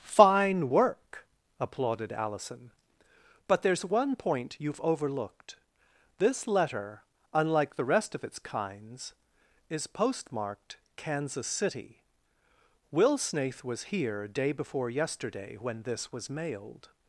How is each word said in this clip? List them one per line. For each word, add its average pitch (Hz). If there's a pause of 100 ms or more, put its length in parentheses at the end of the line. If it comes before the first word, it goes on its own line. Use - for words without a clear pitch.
"Fine 196
work!" - (340)
applauded 113
Allison. 110 (760)
"But 185
there's 185
one 208
point 131
you've 147
overlooked. 143 (640)
This 247
letter, 117 (300)
unlike 156
the 135
rest 170
of 139
its -
kinds, 107 (560)
is 156
postmarked 117 (200)
Kansas 143
City, - (920)
will 247
Snaith 135
was 120
here 110
day 135
before 131
yesterday 113
when 113
this 113
was 123
mailed. 131 (180)